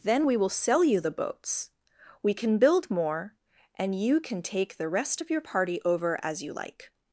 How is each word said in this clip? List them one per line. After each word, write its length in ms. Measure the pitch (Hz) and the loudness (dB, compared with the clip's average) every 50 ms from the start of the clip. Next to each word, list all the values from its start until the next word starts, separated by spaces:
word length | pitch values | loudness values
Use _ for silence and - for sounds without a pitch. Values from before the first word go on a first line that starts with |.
| - | 0
Then 240 | 190 226 277 311 | 2 2 4 4
we 120 | 277 247 | 4 4
will 120 | 220 196 185 | 4 2 0
sell 360 | - - - - 247 330 359 | 0 -2 0 2 4 4 6
you 160 | 302 220 180 | 4 4 2
the 100 | 156 160 | 0 -2
boats 600 | 151 - - - - _ - - - - - - _ _ _ _ _ _ - - - _ | -4 -2 -4 -6 -6 _ -10 -8 -8 -8 -8 -12 _ _ _ _ _ _ -20 -20 -16 _
we 120 | - 208 202 | -2 -2 0
can 260 | - 233 220 214 208 | 0 0 2 4 6
build 320 | 247 285 349 370 320 - | 6 6 6 4 0 0
more 440 | 190 175 165 151 156 160 180 208 _ _ _ _ _ _ _ _ _ | -2 -2 0 -2 -4 -4 -8 -12 _ _ _ _ _ _ _ _ _
and 180 | - 190 196 190 | -6 -4 -4 -2
you 240 | 190 208 240 285 320 | -2 0 2 2 0
can 240 | 320 - 233 180 170 | 0 -4 -8 -8 -6
take 340 | - - 190 190 - - | -4 -2 -2 -2 -2 -4
the 120 | - 165 160 | -8 -6 -2
rest 340 | 170 202 277 - - - | -2 -2 -2 -2 -6 -8
of 80 | 320 - | -4 -4
your 120 | 311 311 | -4 -4
party 400 | 311 - - 190 185 175 175 170 - | -4 -2 -2 -2 0 0 -4 -2 0
over 340 | 175 175 165 170 170 165 - | 0 0 0 0 -2 -2 -2
as 200 | - 156 156 - | -6 -8 -8 -8
you 120 | 147 147 | -10 -10
like. 400 | - - - - _ - - - _ _ _ _ | -8 -10 -10 -12 _ -18 -20 -20 _ _ _ _